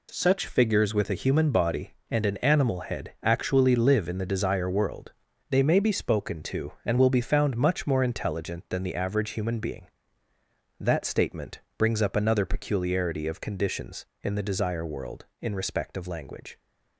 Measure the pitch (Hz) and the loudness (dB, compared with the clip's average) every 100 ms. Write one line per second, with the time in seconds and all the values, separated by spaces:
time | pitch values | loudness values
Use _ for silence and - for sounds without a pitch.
0 | - - 175 190 - - 117 107 107 107 | -14 0 2 2 0 2 4 4 2 0
1 | 98 95 131 143 156 104 85 76 - _ | 0 -2 2 2 4 2 2 -2 -8 _
2 | _ 117 104 101 139 151 127 90 - 73 | _ 0 0 0 2 4 2 0 -6 -8
3 | 78 - 110 113 - 135 131 120 117 131 | -8 -4 0 0 2 4 6 4 4 4
4 | 85 92 92 95 95 95 90 95 95 50 | 2 -4 -2 0 0 0 0 0 -2 -4
5 | 50 _ _ _ _ 135 139 185 214 - | -14 _ _ _ _ 2 4 4 2 -2
6 | - 107 - 82 - 87 71 - - 123 | 0 0 0 -8 -4 -4 -6 -6 -2 4
7 | 131 127 - 147 147 117 139 - - 131 | 4 4 2 2 2 2 0 0 0 2
8 | 127 - 87 80 82 85 - 92 92 85 | 0 0 -4 -4 -6 -8 -4 -4 -2 -2
9 | 92 107 107 - 107 117 87 - - _ | 0 -2 -2 -4 -4 -4 -4 -8 -14 _
10 | _ _ _ _ _ _ _ _ 101 143 | _ _ _ _ _ _ _ _ 0 0
11 | - - 87 82 67 - _ _ 113 107 | 0 0 0 -2 -10 -12 _ _ 0 2
12 | 104 107 107 110 95 - - 98 90 92 | 0 2 2 2 2 0 0 -2 0 0
13 | 87 78 78 80 - 98 98 - 62 - | -2 -2 -4 -4 -6 -2 -2 -2 -10 -12
14 | - _ 104 101 101 95 92 85 82 71 | -16 _ -4 -2 -2 -2 -2 -2 -4 -6
15 | 64 58 - _ 120 101 - 87 76 95 | -8 -10 -16 _ -6 -4 -4 -4 -4 -8
16 | 90 85 71 - - - _ _ _ | -6 -8 -8 -14 -14 -20 _ _ _